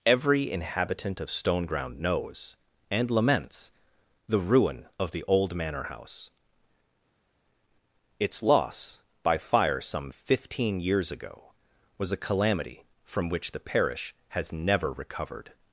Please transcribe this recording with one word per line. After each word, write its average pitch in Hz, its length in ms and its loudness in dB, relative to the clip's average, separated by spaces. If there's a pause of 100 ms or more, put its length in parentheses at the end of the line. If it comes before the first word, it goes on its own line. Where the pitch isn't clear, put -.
Every 139 460 4
inhabitant 92 720 -2
of 80 80 -6
Stoneground 76 680 0
knows, 80 560 -4 (340)
and 117 220 0
laments, 113 600 0 (560)
the 107 120 2
ruin 90 460 2 (140)
of 87 120 -4
the 82 160 -6
old 95 260 4
Manor 78 300 -4
House. - 480 -12 (1900)
Its - 240 -2
loss 107 580 2 (220)
by 82 160 2
fire 80 420 2
some 71 300 -6
fifteen 110 720 -2
years 90 320 2
ago - 400 -14 (440)
was 95 140 -2
a 98 60 0
calamity 98 680 0 (220)
from 87 240 -2
which 85 220 -2
the - 80 -8
parish - 540 -2 (160)
has - 220 -4
never 85 400 0
recovered. 67 640 -10 (180)